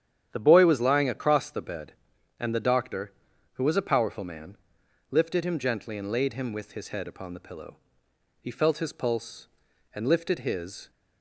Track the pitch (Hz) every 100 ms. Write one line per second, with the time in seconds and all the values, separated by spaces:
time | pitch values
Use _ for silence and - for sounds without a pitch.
0 | _ _ _ 113 117 175 175 131 123 143
1 | 139 113 151 147 - 107 85 85 76 _
2 | _ _ _ _ 120 113 117 127 - 98
3 | 101 _ _ _ _ - 135 170 196 139
4 | 110 - 90 80 80 107 _ _ _ _
5 | _ 139 165 180 165 165 131 113 - 104
6 | 101 117 135 113 123 107 104 110 - 104
7 | 87 - 92 90 - 87 80 - _ _
8 | _ _ _ _ 123 - 160 151 156 -
9 | 123 117 - - - _ _ _ _ 104
10 | 117 165 - 156 123 95 87 - - _
11 | _ _